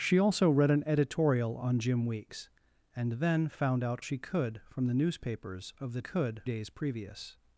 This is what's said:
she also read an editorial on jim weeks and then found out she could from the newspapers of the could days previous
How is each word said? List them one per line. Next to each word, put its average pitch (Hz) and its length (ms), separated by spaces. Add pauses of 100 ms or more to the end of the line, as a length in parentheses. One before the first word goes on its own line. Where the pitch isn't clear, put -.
she - 160
also 190 320
read 143 220
an 147 160
editorial 139 680
on 123 200
jim 120 300
weeks - 420 (460)
and 120 160
then 160 380
found 127 340
out 123 180
she - 180
could 123 520
from 127 180
the 123 60
newspapers 120 880
of 135 100
the 123 100
could 117 460
days 113 240
previous 113 680 (220)